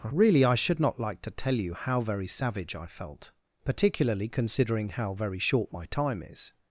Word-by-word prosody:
really 155 - +4
I 125 -1 +4
should 165 +7 +2
not 140 -4 0
like 110 -3 -6
to - - -8
tell 130 -1 -3
you 95 -7 -4
how 125 +7 -3
very 100 -4 -5
savage 105 -4 +2
I 85 0 -12
felt, 75 -3 -14 0.3
particularly 125 - +1
considering 115 -3 +3
how 100 -2 -5
very 95 -2 -6
short - - +1
my 85 -1 -11
time 135 - -3
is.' - - -6
115 Hz, 190 wpm, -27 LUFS, 100-130 Hz, 0.3 s, really